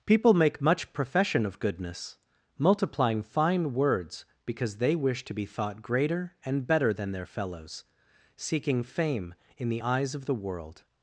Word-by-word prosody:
People 220 +2 +7
make 160 -5 +4
much 165 +4 +2
profession 140 - +2
of 95 -2 -6
goodness, 90 -4 -5 0.4
multiplying 165 - +3
fine 155 +6 +1
words 125 - 0 0.2
because 120 -3 -4
they 125 +8 +3
wish 130 -5 -1
to - - -8
be 105 -1 -4
thought 105 +1 -5
greater 150 - -1
and 135 -1 -2
better 150 -9 +4
than 100 -2 -5
their 95 -1 -6
fellows, 90 -7 -8 0.5
seeking 145 -6 -1
fame 125 - -3 0.2
in 120 -3 -3
the 115 0 -3
eyes 130 +3 0
of 140 -2 -8
the 140 - 0
world. 90 -7 -8
125 Hz, 160 wpm, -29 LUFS, 105-155 Hz, 0.5 s, People